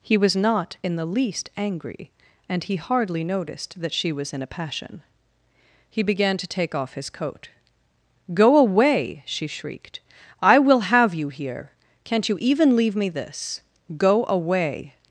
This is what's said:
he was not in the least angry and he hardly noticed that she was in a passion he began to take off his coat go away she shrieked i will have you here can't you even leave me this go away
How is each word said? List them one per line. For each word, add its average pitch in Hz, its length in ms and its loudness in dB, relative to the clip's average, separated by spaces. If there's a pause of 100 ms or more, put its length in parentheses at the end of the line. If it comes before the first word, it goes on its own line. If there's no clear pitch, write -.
he 220 160 2
was 190 180 2
not 196 480 -2
in 175 120 -2
the 165 100 -4
least 202 500 -4
angry 190 560 -8 (380)
and 180 140 -2
he 202 120 -4
hardly 185 480 -2
noticed 180 560 -6
that 165 140 -6
she - 180 -2
was 143 220 -6
in 139 80 -6
a 131 60 -8
passion - 560 -10 (840)
he 220 140 -4
began 196 340 0
to 180 100 -8
take 175 260 -4
off 135 200 -6
his - 160 -10
coat - 400 -10 (840)
go 226 240 8
away 214 680 4
she - 220 -6
shrieked - 520 -14 (420)
i 226 180 8
will 269 220 4
have 214 320 4
you 156 160 -4
here 139 420 -10 (320)
can't 220 240 -2
you 208 120 0
even 277 360 4
leave 226 200 2
me 202 140 -2
this - 520 -10 (360)
go 196 300 4
away 165 680 -2 (160)